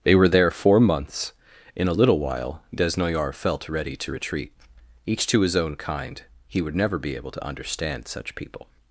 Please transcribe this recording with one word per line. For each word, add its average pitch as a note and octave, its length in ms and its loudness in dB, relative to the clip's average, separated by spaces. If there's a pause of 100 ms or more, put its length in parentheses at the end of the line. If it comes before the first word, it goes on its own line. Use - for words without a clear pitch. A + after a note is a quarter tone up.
They F#2 120 6
were F#2 140 8
there F2 220 4
four G2+ 280 4
months. E2 540 0 (420)
In F2+ 120 -2
a F2 60 0
little G2 280 4
while C2+ 440 -6 (120)
Desnoyers E2 600 -2
felt - 340 -4
ready D2+ 280 -6
to - 140 -8
retreat. C#2 440 -6 (520)
Each - 220 -2
to A2 140 4
his F2+ 140 2
own D#2+ 200 0
kind; C#2+ 460 -8 (260)
he - 140 -2
would D#2 140 -4
never G2 240 0
be C#2 160 -6
able B1+ 160 -10
to - 140 -10
understand C#2+ 600 -8
such - 280 -12
people. - 340 -14 (220)